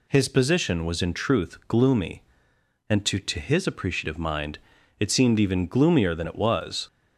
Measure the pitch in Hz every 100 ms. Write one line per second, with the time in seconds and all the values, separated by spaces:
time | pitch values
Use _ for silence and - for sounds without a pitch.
0 | _ 139 131 135 127 175 - 85 82 85
1 | 90 82 - 127 82 - _ 113 131 123
2 | 82 - _ _ _ _ _ _ _ 104
3 | 101 101 - - 78 160 185 - 95 -
4 | - 78 80 76 76 76 _ _ _ _
5 | 104 - 127 110 98 92 87 123 156 165
6 | 92 82 85 - 107 92 78 - - _
7 | _